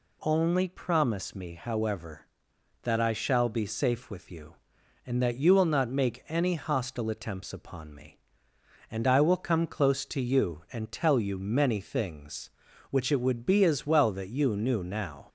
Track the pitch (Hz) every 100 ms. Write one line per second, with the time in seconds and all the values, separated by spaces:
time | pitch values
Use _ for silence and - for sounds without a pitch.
0 | _ _ 156 156 165 175 185 - - 165
1 | 135 101 - 98 87 85 120 110 110 98
2 | 82 78 _ _ _ _ _ _ - 113
3 | 117 110 - 127 120 113 104 - 131 117
4 | - 92 - 82 76 - _ _ _ _
5 | - 123 123 120 156 190 175 147 120 135
6 | 131 - - 165 180 165 - 139 127 -
7 | 110 110 - 95 - 90 - 85 78 71
8 | 78 _ _ _ _ _ _ - - 110
9 | 123 131 156 180 - 165 165 - 139 135
10 | - 139 123 135 98 78 - 117 110 -
11 | 165 135 101 95 98 123 139 107 - 135
12 | 95 76 73 - - _ _ - - 135
13 | 127 139 123 120 120 202 185 143 139 156
14 | 117 95 95 127 139 101 120 113 87 104
15 | 90 71 -